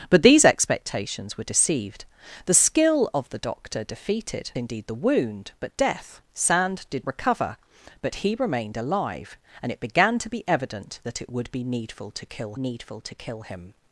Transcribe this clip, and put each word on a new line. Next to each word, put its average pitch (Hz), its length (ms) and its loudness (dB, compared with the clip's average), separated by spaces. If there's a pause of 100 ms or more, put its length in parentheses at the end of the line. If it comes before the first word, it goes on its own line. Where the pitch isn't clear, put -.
But 170 140 8
these 285 200 12
expectations - 920 0
were 113 60 -8
deceived: - 600 -2 (400)
the 277 80 2
skill 311 600 4
of 139 160 -4
the - 80 -10
doctor - 460 -8
defeated, - 720 -6
indeed 117 300 -6
the 113 80 -8
wound, 123 640 0
but - 160 -10
death: - 440 -4 (140)
Sand 185 560 0
did 131 160 -6
recover, - 520 -2 (440)
but - 140 -6
he 214 200 -2
remained 123 420 -4
alive; 120 580 -6 (260)
and 123 100 -6
it - 80 -10
began 196 400 2
to 214 100 -8
be 233 180 -6
evident 127 560 -2
that - 180 -8
it - 80 -12
would 120 220 -4
be 127 120 -6
needful 113 480 -8
to - 140 -14
kill 107 300 -10
needful 120 460 -8
to - 140 -14
kill 110 280 -12
him. 90 320 -14 (160)